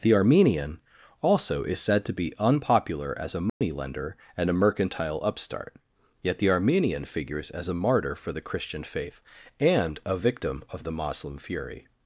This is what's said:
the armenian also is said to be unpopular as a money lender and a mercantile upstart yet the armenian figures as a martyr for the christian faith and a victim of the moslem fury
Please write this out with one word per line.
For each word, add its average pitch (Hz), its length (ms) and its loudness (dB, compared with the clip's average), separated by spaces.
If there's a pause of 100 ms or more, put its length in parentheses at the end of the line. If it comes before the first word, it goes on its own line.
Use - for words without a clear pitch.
the 110 120 6
armenian 98 640 4 (420)
also 151 420 2
is - 160 0
said 104 260 4
to 107 80 -4
be 90 260 -4
unpopular 107 800 0
as - 160 -6
a 87 60 -2
money 92 300 -2
lender 69 440 -8 (200)
and 87 140 0
a 87 40 2
mercantile 92 720 0
upstart - 520 -4 (480)
yet 90 160 0
the 98 100 4
armenian 95 560 2
figures 76 460 -6
as 80 180 -6
a 87 60 -2
martyr 92 400 0
for - 160 -8
the 80 100 -6
christian - 420 -8
faith - 380 -8 (380)
and 117 440 2
a 95 140 -2
victim 85 540 -2
of 69 120 -10
the 80 80 -6
moslem 73 460 -6
fury - 480 -10 (200)